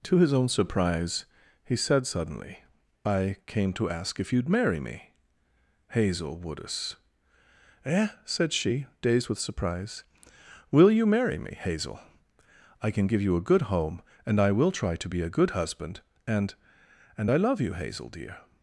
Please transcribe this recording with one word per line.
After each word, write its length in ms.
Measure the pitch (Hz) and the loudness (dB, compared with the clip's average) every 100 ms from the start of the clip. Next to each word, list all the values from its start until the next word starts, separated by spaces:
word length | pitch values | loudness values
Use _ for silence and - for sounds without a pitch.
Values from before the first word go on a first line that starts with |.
To 140 | - 180 | 4 4
his 160 | 165 | 6
own 160 | 135 127 | 4 2
surprise, 760 | - 92 98 87 82 85 - - _ _ _ | 2 0 2 2 0 -2 -6 -10 _ _ _
he 120 | - | -4
said 320 | 120 - 139 127 | -2 2 0 2
suddenly: 560 | 95 80 62 - - _ _ _ _ | -6 -6 -8 -12 -16 _ _ _ _
'I 320 | 104 98 95 95 | -2 0 0 -4
came 260 | - 110 98 | -4 0 0
to 160 | 92 101 | 0 -4
ask 300 | 85 95 - | -4 -6 -6
if 140 | 98 | 0
you'd 160 | 123 127 | 0 2
marry 300 | 220 214 80 | 0 0 -2
me, 340 | 60 - - _ _ _ _ _ _ _ _ | -6 -10 -18 _ _ _ _ _ _ _ _
Hazel 460 | 120 104 85 78 82 | 0 0 0 -6 -8
Woodus?' 580 | 85 73 - - - - _ _ _ _ _ _ _ _ | -8 -10 -10 -8 -8 -12 _ _ _ _ _ _ _ _
'Eh?' 300 | 135 180 214 - | -2 0 0 -4
said 260 | - - 165 | -10 -2 0
she, 360 | - - 127 139 _ | 0 0 -2 -4 _
dazed 260 | 120 120 - | 2 2 0
with 80 | 107 | -6
surprise. 680 | - - 92 87 101 - _ _ - - - - _ | -6 -4 -4 -4 -8 -14 _ _ -20 -20 -20 -20 _
'Will 180 | 139 190 | 6 8
you 160 | 220 | 6
marry 320 | 220 220 247 80 | 4 2 0 -4
me, 160 | - | -8
Hazel? 460 | - 95 80 - 50 - _ _ _ _ - - _ | -8 -6 -4 -6 -10 -18 _ _ _ _ -20 -20 _
I 80 | 110 | -4
can 160 | 107 | 0
give 160 | 98 107 | 2 2
you 140 | 101 | 2
a 120 | 87 87 | 2 4
good 160 | 185 113 | 2 4
home, 280 | 92 78 85 _ _ | 0 -2 -6 _ _
and 160 | - 104 | -2 2
I 100 | 101 | 4
will 200 | 101 175 | 4 2
try 240 | - 95 | 0 -4
to 140 | 85 92 | -4 -4
be 120 | 90 | -4
a 140 | 82 | -2
good 160 | 110 180 | 0 0
husband, 500 | 95 80 - 82 - _ _ | 0 -4 -6 -12 -12 _ _
and 300 | - 107 101 - _ _ _ _ _ - | -4 -2 -2 -6 _ _ _ _ _ -4
and 140 | 107 | 0
I 60 | |
love 240 | 147 220 247 | 2 2 0
you, 140 | 107 | -2
Hazel, 360 | 82 64 - 58 | -4 -8 -10 -14
dear.' 280 | - 58 - _ _ | -12 -14 -16 _ _